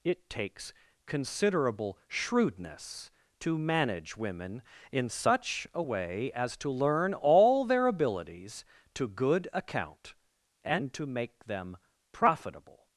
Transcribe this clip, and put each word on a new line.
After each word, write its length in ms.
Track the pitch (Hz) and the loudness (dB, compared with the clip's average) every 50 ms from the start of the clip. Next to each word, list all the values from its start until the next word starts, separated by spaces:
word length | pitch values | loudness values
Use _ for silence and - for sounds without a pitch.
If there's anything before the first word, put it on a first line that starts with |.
| _ | _
It 260 | 175 175 - _ _ | -2 -2 -2 _ _
takes 440 | - - 104 95 _ - - - - - _ _ _ _ _ | -6 -6 -6 -6 _ -12 -16 -16 -16 -20 _ _ _ _ _
considerable 920 | - - 143 131 - - - 202 208 185 165 139 123 110 104 110 101 92 _ _ | -6 -4 -4 -4 -4 -2 0 0 2 2 2 2 2 0 0 -4 -6 -6 _ _
shrewdness 1000 | _ - - - - 240 240 226 151 95 90 87 80 76 - - - - - - - _ _ _ _ _ _ | _ -6 -6 -4 2 2 4 4 2 0 -4 -12 -12 -12 -14 -16 -14 -14 -14 -16 -18 _ _ _ _ _ _
to 180 | - 165 165 | -4 -2 -2
manage 580 | 160 156 160 160 160 147 120 95 85 80 - - | -2 0 0 2 2 2 2 0 -4 -6 -10 -8
women 460 | 107 113 101 92 85 90 92 101 123 - - - - - - | -4 -4 -4 -4 -6 -8 -8 -10 -12 -14 -18 -20 -20 -18 -4
in 180 | - 135 123 113 | -2 -2 -2 -2
such 560 | - - - - 240 254 - - - - - - - | -6 2 4 4 4 4 2 -6 -8 -8 -8 -8 -6
a 80 | 165 | -6
way 520 | 170 139 113 95 90 85 90 101 123 135 | -4 -2 -2 -2 -2 -4 -4 -4 -4 -4
as 240 | - 123 123 120 - - | -4 -4 -6 -6 -6 -6
to 120 | - 143 | -6 -6
learn 440 | 131 127 139 143 151 156 175 190 196 | -2 0 2 2 2 2 0 0 -2
all 500 | - - 147 156 185 208 240 262 269 269 | 2 6 8 10 10 10 8 6 4 2
their 220 | 226 262 247 254 | 2 2 4 4
abilities 760 | 254 214 165 151 123 101 90 85 - 85 87 92 104 - - - _ - - _ _ _ | 2 2 2 0 0 0 -2 -6 -8 -12 -14 -14 -14 -16 -16 -18 _ -20 -20 _ _ _
to 140 | - 135 110 | -4 -4 -4
good 400 | 98 - 131 131 160 190 180 - | -2 0 2 2 2 2 0 -4
account 600 | - 185 - - - 123 87 76 - _ - - - _ _ _ _ _ _ _ _ _ _ | -6 -6 -6 -4 -4 -4 -4 -6 -10 _ -20 -20 -20 _ _ _ _ _ _ _ _ _ _
and 280 | - 151 - 135 131 - | -2 -2 -2 -2 -6 -6
to 120 | - 156 | -8 -8
make 380 | 139 127 120 120 120 _ _ - | -4 -4 -4 -4 -6 _ _ -8
them 320 | 110 104 95 90 90 90 - _ _ _ _ _ _ | -8 -6 -6 -6 -10 -14 -16 _ _ _ _ _ _
profitable. 760 | - - 226 240 160 - - 92 - - _ - - - _ _ _ | -2 2 4 4 4 2 -6 -12 -12 -12 _ -20 -20 -20 _ _ _